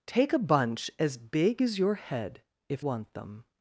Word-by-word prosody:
"Take 260 +7 +2
a 320 - +5
bunch 140 - +2
as 150 -5 0
big 155 - +1
as 235 -5 +1
your 195 +3 +3
head 125 - -7 0.3
if 140 +1 -5
want 125 -7 -5
them." 105 +3 -13
150 Hz, 185 wpm, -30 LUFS, -, 0.3 s, a